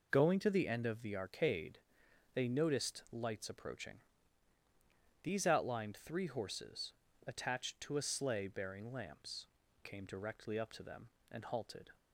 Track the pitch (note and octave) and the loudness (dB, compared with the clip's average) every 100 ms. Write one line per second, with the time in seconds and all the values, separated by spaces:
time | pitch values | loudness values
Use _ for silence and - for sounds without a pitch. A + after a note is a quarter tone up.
0 | _ C#3 D#3 F#3+ G#3 F#3+ F#2+ A#2 A#2 A2 | _ 8 8 8 6 4 4 2 0 0
1 | A#2 G2 F#2+ - D#3 F#2 C#2 - _ _ | -4 -4 -4 2 2 2 -4 -12 _ _
2 | - - _ - B2 B2+ E3 B2+ - - | -20 -20 _ 0 2 4 4 2 0 -6
3 | - A#2+ A#2 A2 - - - - - - | -10 -4 -4 -4 -8 -8 -8 -8 -10 -12
4 | _ _ _ _ _ _ _ _ _ _ | _ _ _ _ _ _ _ _ _ _
5 | _ _ D#3 G3 F3+ D3 F#2+ A#2 G#2+ G2+ | _ _ -2 2 6 6 4 -2 -2 -8
6 | - E3 F3+ B2+ F#2 - G#1+ - - _ | -6 -4 -2 -2 -4 -6 -8 -10 -10 _
7 | _ _ - - - B2+ - - - C#3+ | _ _ -10 -4 -2 -2 -4 -8 -2 -2
8 | - - C#3 G#2+ G2 G#2 F#2+ G2 A2+ B2+ | 0 0 2 2 0 -4 -4 -4 -6 -6
9 | F2+ C#2 - - - _ _ _ - G2+ | -8 -10 -10 -10 -12 _ _ _ -12 -10
10 | G2 G2 G#2+ - - G#2+ A2 - C#3 - | -8 -4 -4 -6 -4 -2 -2 -8 -12 -12
11 | A#2 _ _ A#2 - A#2+ - - - - | -14 _ _ -10 -4 -4 -4 -12 -14 -20
12 | _ | _